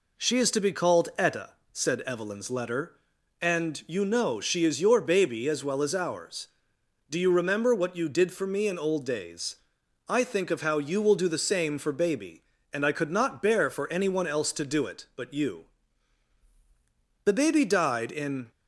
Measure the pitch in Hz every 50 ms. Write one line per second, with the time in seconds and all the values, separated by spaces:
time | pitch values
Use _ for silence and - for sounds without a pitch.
0 | _ _ _ _ - - 233 254 240 - - 220 190 202 156 - 175 175 175 170
1 | 170 170 - - 190 156 - 107 95 - _ _ _ _ _ - - 160 131 -
2 | - 139 127 110 110 104 101 101 98 - 123 127 120 113 117 135 160 - _ _
3 | _ _ _ _ _ _ _ _ 175 175 170 170 170 160 143 - - - 160 196
4 | 202 196 220 240 233 160 120 104 - - - 175 165 160 143 123 170 208 247 220
5 | 156 156 170 196 190 139 120 113 117 147 156 131 135 139 135 139 147 139 160 190
6 | 180 147 110 90 82 - - - - _ _ _ _ _ _ _ _ _ _ _
7 | _ _ 151 170 180 185 175 175 170 180 196 214 226 247 240 185 175 180 180 175
8 | 165 156 127 170 185 180 185 - 196 190 190 202 214 208 185 170 151 156 156 151
9 | 131 131 123 107 90 85 85 85 - - - _ _ _ _ _ _ _ _ _
10 | _ - 202 247 247 - - 202 180 - 170 139 160 156 156 151 147 139 180 208
11 | 208 208 208 165 180 180 160 147 - - 208 180 165 151 147 135 - 151 139 131
12 | 170 170 151 113 98 87 80 - _ _ _ _ _ _ - 143 143 147 151 -
13 | 165 147 170 208 254 269 - - - 208 226 208 156 131 - - 143 - 160 180
14 | 196 196 185 185 180 156 147 151 147 - - - 151 131 143 156 127 95 80 -
15 | - _ _ - 123 - 143 143 147 123 90 80 82 _ _ _ _ _ _ _
16 | _ _ _ _ _ _ _ _ _ _ _ _ _ _ _ _ _ _ _ _
17 | _ _ _ _ _ 208 196 226 285 320 311 311 269 180 202 185 165 143 120 117
18 | 113 123 - 151 147 143 139 131 123 113 _ _ _